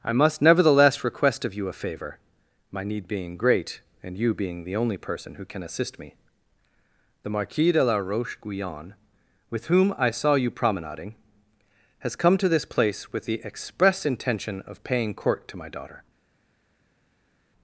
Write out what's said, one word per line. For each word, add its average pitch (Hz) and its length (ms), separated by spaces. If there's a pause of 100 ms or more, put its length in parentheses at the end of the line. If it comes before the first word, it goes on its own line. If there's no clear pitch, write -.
I 117 100
must 147 280
nevertheless 151 640
request - 420
of 101 80
you 98 140
a 87 60
favor, 80 440 (540)
my 98 120
need 101 240
being 90 300
great 107 440 (200)
and 90 160
you 113 160
being 87 300
the 90 120
only 110 220
person 82 380
who 95 100
can 95 160
assist - 380
me. 76 160 (1040)
The 104 80
Marquis 107 420
de 156 120
la 117 140
Roche 104 440
Guyon, 95 540 (560)
with 113 140
whom 190 340
I 123 120
saw 147 240
you 123 160
promenading, 87 640 (840)
has - 160
come 185 220
to 190 100
this 165 180
place - 460
with 113 140
the 110 180
express - 640
intention 113 600
of - 200
paying 117 300
court - 340
to - 80
my 80 100
daughter. 71 380 (1600)